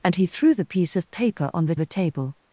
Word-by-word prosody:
And 180 -1 +3
he 190 0 +3
threw 310 - +4
the - - -2
piece 180 -4 0
of 180 -3 -3
paper 215 -12 -1
on 165 -2 +1
the 165 +1 0
the 160 0 -2
table. 145 -5 -3
175 Hz, 260 wpm, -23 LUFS, 155-190 Hz, -, threw